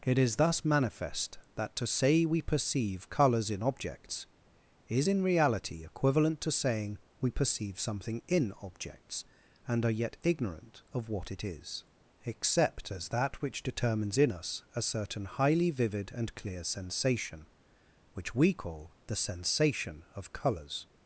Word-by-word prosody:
It 130 -1 +3
is 125 -5 +4
thus 165 +2 +4
manifest 145 -7 +1 0.2
that - - -5
to - - -1
say 145 +9 +5
we 165 0 +2
perceive 125 - -1
colours 115 -7 +4
in 100 -1 -3
objects 135 +3 -3 0.6
is 130 - +2
in 195 -1 +4
reality 155 - +2
equivalent 155 - +2
to 155 - 0
saying 110 -7 0 0.2
we 125 - +1
perceive 105 -8 0
something 110 +1 -4
in 155 - +2
objects 95 -3 -8 0.4
and 120 -1 +1
are 115 -1 +1
yet 115 - -2
ignorant 115 - -2
of 115 -3 -4
what 95 -3 -5
it 95 +1 -8
is, 85 -7 -7 0.4
except 100 - +2
as 90 -4 -6
that 125 +6 -1
which 140 - -4
determines 110 -5 -1
in 145 -1 +7
us 90 -7 -5
a 120 - -1
certain 105 -2 -2
highly 155 - +3
vivid 105 - -1
and 115 -2 -5
clear 90 -4 -8
sensation, 90 -3 -1 0.6
which - - -8
we 165 +9 +6
call 80 - -11
the - - -4
sensation 90 - +1
of 100 -2 -11
colours. 75 0 -3
115 Hz, 150 wpm, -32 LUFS, 100-140 Hz, 0.6 s, in